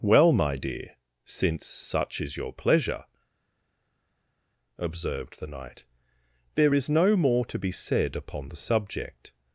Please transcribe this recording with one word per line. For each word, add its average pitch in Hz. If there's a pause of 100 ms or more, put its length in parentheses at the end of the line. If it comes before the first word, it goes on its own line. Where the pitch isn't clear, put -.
"Well, 127
my 76
dear, 65 (300)
since -
such -
is 69
your 65
pleasure," 113 (1700)
observed 80
the -
knight, 65 (680)
"there 147
is 139
no 175
more 123
to -
be 95
said 78
upon 71
the 76
subject. - (240)